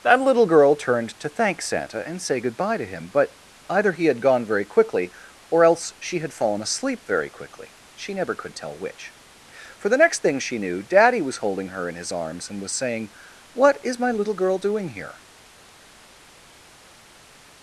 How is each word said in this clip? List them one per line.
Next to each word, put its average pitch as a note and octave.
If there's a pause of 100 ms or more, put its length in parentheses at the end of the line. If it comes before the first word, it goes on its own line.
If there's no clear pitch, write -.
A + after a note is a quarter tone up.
That B3+
Little C4
Girl D3+
turned A#2+
to D3+
thank G3+
Santa F2+
and F3
say C3+
goodbye E3
to C3+
him, E2+
but C#3+ (320)
either G3
he E3
had B2
gone B2
very G2+
quickly, A2+ (380)
or E3
else E3
she -
had D3+
fallen G#2+
asleep B3+
very D#2
quickly - (180)
she -
never E3
could -
tell D2
which - (640)
for G#3
the A#3+
next E4+
thing D3
she B2
knew, F#2+
Daddy A3
was C3+
holding F#2+
her F2+
in E2
his F2
arms E2+
and G2+
was G2
saying, A2+ (400)
"What C#4
is A#3+
my B3
Little G#3
Girl F#3
doing G3
here? - (2500)